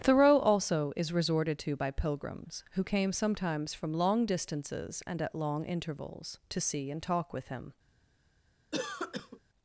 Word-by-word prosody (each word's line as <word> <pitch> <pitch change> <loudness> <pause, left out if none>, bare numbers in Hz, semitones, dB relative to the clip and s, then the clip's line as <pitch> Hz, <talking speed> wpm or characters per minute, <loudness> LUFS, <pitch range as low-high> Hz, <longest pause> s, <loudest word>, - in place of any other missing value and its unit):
Thoreau 280 +2 +9
also 185 - +3
is 170 -1 -2
resorted 160 -3 +2
to 150 - -2
by 135 0 -2
pilgrims, 145 +3 -5
who 190 - 0
came 195 0 +1
sometimes 175 -8 -1
from 155 +2 -5
long 195 +8 +3
distances 160 -7 -4
and 170 -2 -5
at 155 - -3
long 150 -1 -2
intervals, 165 -1 -7
to - - -3
see 145 -5 -1
and 155 +3 -7
talk 175 -2 -1
with 130 - -8
him. - - -9
165 Hz, 145 wpm, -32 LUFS, 150-190 Hz, -, Thoreau